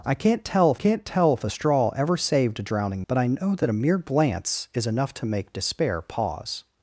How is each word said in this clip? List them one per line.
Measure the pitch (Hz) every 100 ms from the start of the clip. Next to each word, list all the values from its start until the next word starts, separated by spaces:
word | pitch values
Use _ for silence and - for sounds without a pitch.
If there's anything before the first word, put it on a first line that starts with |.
I | -
can't | 139 220 226
tell | - 196 165
if |
can't | 123 208 214
tell | - 185 165
if | 123
a | 107
straw | - 156 139 113 -
ever | 147 175
saved | - 143 123 104
a |
drowning | 101 107 101 95 92
but | 127
I | 123
know | 135 190 196
that | 131
a |
mere | 107 139 190
glance | - 143 151 87 - - -
is | 123 113
enough | 110 139
to | - 113
make | 104 95
despair | 98 - - 151 85
pause. | - - 101 78 - - _ _